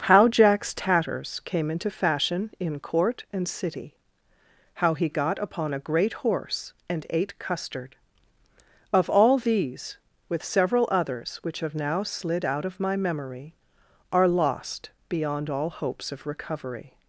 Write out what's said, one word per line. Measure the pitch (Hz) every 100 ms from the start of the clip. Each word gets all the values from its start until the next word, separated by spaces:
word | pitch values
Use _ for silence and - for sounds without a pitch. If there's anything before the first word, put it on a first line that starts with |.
How | - 196 233
Jack's | 233 214 202 -
tatters | - 190 175 156 127 135 -
came | - 175 156
into | 165 208
fashion | - 175 147 - 180 220 -
in | 170 143
court | - 165 196 254 -
and | 190 180
city; | - 175 - - _ _ _ _ _ _ _ _
how | - 170
he | 156 160
got | 151 147 -
upon | 202 - 151
a | 139
great | 151 160 214
horse | - 240 170 - - - _ -
and | 170 -
ate | 165 196 -
custard. | - 175 - 131 127 _ _ _ _ _ _ _ _ _ _
of | 190 170
all | 196 226 269
these, | 233 220 139 131 - - _ _ _
with | 165
several | - 196 185 240 240
others | 190 151 123 - -
which | 170 -
have | 160 151
now | 147 170
slid | 208 - 170 175 165
out | 143
of | 185 -
my | 190 196
memory, | 185 151 131 127 147 _ _ _ _ _ _
are | 180 185
lost | 180 147 - - - - _ _
beyond | 170 151 147 147
all | 139 160
hopes | - 139 - -
of | 135 147
recovery. | 147 - 156 131 123 139 _